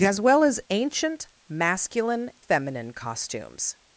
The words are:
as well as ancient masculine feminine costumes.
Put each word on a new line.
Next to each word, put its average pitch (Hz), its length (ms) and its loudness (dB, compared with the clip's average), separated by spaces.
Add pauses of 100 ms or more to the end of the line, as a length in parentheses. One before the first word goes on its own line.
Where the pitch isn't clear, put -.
as 196 180 2
well 269 220 6
as 285 160 4 (100)
ancient 294 580 -2 (200)
masculine 220 920 -2
feminine 135 520 -2
costumes. 110 840 -8 (200)